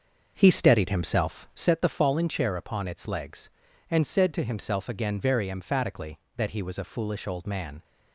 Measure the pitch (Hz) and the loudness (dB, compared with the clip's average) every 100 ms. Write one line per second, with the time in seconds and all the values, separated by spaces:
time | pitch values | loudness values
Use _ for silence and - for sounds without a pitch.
0 | _ _ _ - 190 - 156 117 90 90 | _ _ _ 6 8 8 6 6 4 0
1 | 85 95 80 - - - - 165 160 - | 2 0 0 -6 -14 -2 0 2 0 2
2 | 139 147 170 - 117 90 - 107 92 87 | 0 2 -2 0 -2 -2 -6 -6 -6 -6
3 | - 92 73 - - _ _ _ _ 165 | -6 -6 -6 -12 -16 _ _ _ _ 0
4 | 151 - 185 - 117 110 - 98 - 101 | 2 2 2 0 -4 -4 -2 -4 -4 -4
5 | 107 101 131 127 95 95 - 139 120 - | -2 0 0 0 -2 -6 -4 -2 -2 -6
6 | 78 76 _ - 107 110 92 87 90 - | -10 -10 _ -6 -4 -4 -4 -6 -6 -6
7 | 107 104 - 90 101 98 78 73 _ _ | -6 -4 -6 -6 -6 -6 -8 -12 _ _
8 | _ | _